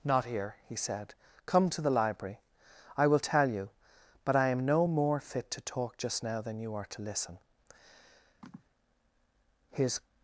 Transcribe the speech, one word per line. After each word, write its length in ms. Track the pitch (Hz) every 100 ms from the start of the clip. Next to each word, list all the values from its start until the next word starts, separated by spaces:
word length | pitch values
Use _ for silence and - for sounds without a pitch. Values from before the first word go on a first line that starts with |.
"Not 220 | 143 131
here," 300 | 120 113 101 -
he 120 | _
said. 380 | 113 - 104 104 - - -
"Come 240 | - 180 185
to 120 | -
the 100 | 151
library. 500 | 123 110 101 95 104 _ _ - - - -
I 80 |
will 140 | 147 147
tell 300 | - 151 139
you, 200 | 104 98 _ _ - - _
but 100 | -
I 120 | 135 131
am 180 | 127
no 220 | 131 156 175
more 340 | 156 147 147
fit 300 | - 131 -
to 100 | -
talk 360 | - - 120 -
just 260 | 117 -
now 160 | 113 110
than 180 | 113 110
you 160 | 113
are 120 | 107 101
to 160 | -
listen." 360 | 107 104 - 87 _ _ _ - - - - - _ _ - - _ _ _ _ _ _ _ _ _ _ _
His 320 | - 127 - _ _